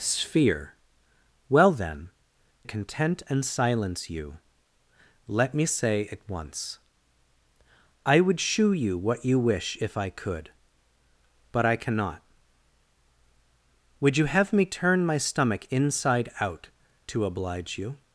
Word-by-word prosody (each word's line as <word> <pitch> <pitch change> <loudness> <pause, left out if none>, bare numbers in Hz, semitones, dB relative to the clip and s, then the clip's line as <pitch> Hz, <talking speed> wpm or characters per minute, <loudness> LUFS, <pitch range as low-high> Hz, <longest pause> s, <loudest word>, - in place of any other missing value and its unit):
Sphere. - - +1 0.7
Well, 175 +8 +8
then, 85 - -5 0.5
content 155 - -3
and 135 -1 0
silence 115 -10 -1
you, 80 -2 -10 0.9
let 125 +6 0
me 155 +1 +2
say 115 -10 0
at - - -11
once, 80 -8 -8 1.3
I 140 +5 +7
would 185 -2 +2
shew 215 -2 +3
you 105 - -1
what 115 +7 -2
you 130 0 +4
wish 120 -2 0
if 110 0 -4
I 100 -2 -3
could; 85 -6 -8 1.0
but 115 - +1
I 115 0 +4
cannot. 105 - -3 1.8
Would 140 +1 +3
you 155 - +5
have 195 +8 +2
me 195 -3 +5
turn 180 0 +2
my 160 -3 +1
stomach 130 -6 0
inside 130 -3 +1
out 95 -7 -5 0.4
to 110 -3 -2
oblige 90 -2 -6
you? 115 +9 -8
120 Hz, 120 wpm, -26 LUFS, 100-150 Hz, 1.8 s, Well